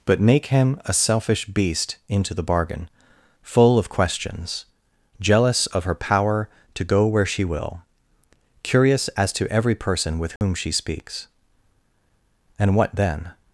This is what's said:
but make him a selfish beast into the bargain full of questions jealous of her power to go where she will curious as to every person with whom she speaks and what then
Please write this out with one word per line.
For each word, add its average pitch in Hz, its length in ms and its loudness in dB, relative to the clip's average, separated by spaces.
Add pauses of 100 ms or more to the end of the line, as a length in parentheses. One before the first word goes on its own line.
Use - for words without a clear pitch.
but 92 140 2
make 123 280 4
him 135 380 2
a - 80 -4
selfish - 520 0
beast 98 520 -4 (120)
into 98 240 0
the 90 100 -4
bargain 82 460 -2 (540)
full 120 340 4
of 107 120 0
questions - 760 -4 (540)
jealous 110 480 2
of 90 160 -4
her 87 120 -2
power 104 540 0 (240)
to - 100 -8
go 98 220 2
where 107 200 2
she 98 200 -4
will 82 380 -6 (800)
curious 131 460 2
as 98 260 -2
to - 140 -4
every 113 260 0
person 82 440 -2
with 82 140 -4
whom 98 220 -2
she - 180 -6
speaks - 560 -8 (1300)
and 98 180 4
what 107 180 0
then 87 360 -2 (240)